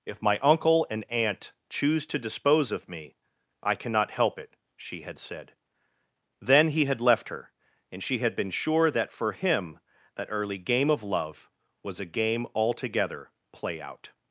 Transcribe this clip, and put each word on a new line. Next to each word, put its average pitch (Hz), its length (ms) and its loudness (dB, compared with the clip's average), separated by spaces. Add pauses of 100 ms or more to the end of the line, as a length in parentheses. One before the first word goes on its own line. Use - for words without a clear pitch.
'If 104 160 -8
my 104 180 4
uncle 160 500 4
and 110 200 -4
aunt 113 420 -2 (180)
choose 151 380 0
to - 120 -4
dispose 143 520 2
of 95 180 -6
me, 80 260 -10 (460)
I 104 140 0
cannot 110 360 0
help - 280 0
it,' - 160 -16 (220)
she - 240 -12
had 82 180 -12
said. 78 340 -12 (880)
Then 139 280 6
he 151 160 2
had 131 160 -2
left 120 280 4
her, 69 220 -12 (400)
and 98 120 -10
she 127 160 -4
had 117 160 0
been 98 160 -2
sure 160 400 2
that 117 200 -2
for 110 220 -4
him 98 480 -2 (360)
that 101 160 -8
early 104 260 -4
game 123 340 0
of 123 120 0
love 85 460 -4 (340)
was 95 160 -8
a 101 60 -4
game 113 500 -2
altogether 107 760 -2 (220)
play 85 280 -6
out. 69 300 -14 (200)